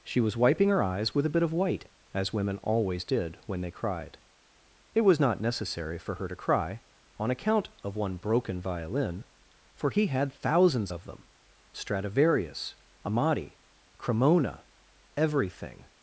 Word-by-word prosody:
She - - -1
was 110 -1 +1
wiping 125 +12 +5
her 200 -1 +4
eyes 105 +4 -1
with 145 - +2
a - - +2
bit 170 +2 +2
of 165 -1 0
white, 185 +2 0 0.3
as 95 +1 -2
women 100 -2 -1
always 100 -3 0
did 85 -2 -2
when 95 -4 -5
they 90 -1 -5
cried. - - -6 0.7
It 225 - +4
was 190 -7 +6
not 130 -8 +2
necessary 90 -8 -3
for - - -6
her - - -5
to - - -8
cry, - - 0 0.4
on 110 +3 -1
account 215 - +1
of 100 0 -6
one 100 -4 -3
broken 105 -1 -1
violin, 90 - -3 0.5
for - - 0
he 210 +1 +2
had 135 -2 -1
thousands 150 - +3
of 85 -1 -8
them - - -15 0.5
Stradivarius, 105 +11 0 0.3
Amati, - - 0 0.4
Cremona; 135 +6 +3 0.5
everything. 145 - -1
115 Hz, 155 wpm, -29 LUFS, 95-150 Hz, 0.7 s, was